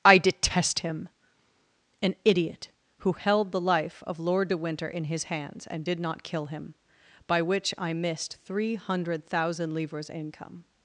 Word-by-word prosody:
I 195 -1 +14
detest 185 -2 +4
him! 165 0 -5 0.9
An 190 -2 +2
idiot, 180 -7 +3 0.3
who 190 -2 +1
held 205 +3 +2
the 185 - 0
life 175 -2 +1
of 170 - -5
Lord 180 +3 +1
de 190 - +2
Winter 160 -1 -4
in 170 -1 -5
his 160 +1 -2
hands 155 -5 -6
and 160 -2 -7
did 175 +2 -2
not 160 -1 -4
kill 160 -4 -4
him, 150 +1 -10 0.5
by 170 0 +3
which 195 +3 +1
I 170 -3 -3
missed 165 -1 -3
three 215 +4 -1
hundred 175 -6 -3
thousand 165 -1 -1
livres' 155 -1 -5
income." 160 +2 -11
170 Hz, 165 wpm, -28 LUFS, 160-185 Hz, 0.9 s, I